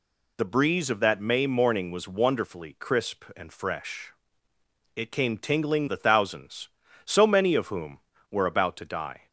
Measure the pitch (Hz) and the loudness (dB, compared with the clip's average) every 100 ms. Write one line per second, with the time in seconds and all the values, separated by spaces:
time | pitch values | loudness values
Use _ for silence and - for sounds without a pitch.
0 | _ _ _ - 101 120 151 180 131 107 | _ _ _ -6 0 2 2 0 -2 2
1 | 110 101 107 123 139 123 123 107 90 87 | 2 2 0 0 2 2 2 2 -4 -8
2 | 98 95 123 131 104 90 80 - - 123 | -8 0 0 2 -4 -8 -14 -14 -2 -2
3 | - - - - 82 - 95 80 - - | -2 -14 -20 -18 -18 -8 -6 -6 -10 -14
4 | - _ _ _ _ _ _ _ _ - | -16 _ _ _ _ _ _ _ _ -12
5 | 113 - 127 110 - 151 147 151 147 92 | -8 -2 -2 -2 -2 -2 0 -2 -2 0
6 | 113 110 98 76 67 - - _ _ - | 4 4 4 -6 -16 -18 -18 _ _ -20
7 | - - 214 196 190 143 - 95 76 69 | 0 4 6 6 4 0 0 -8 -8 -14
8 | _ _ _ 101 92 85 90 - 82 85 | _ _ _ 0 0 2 0 -2 -10 -8
9 | 76 64 _ | -8 -12 _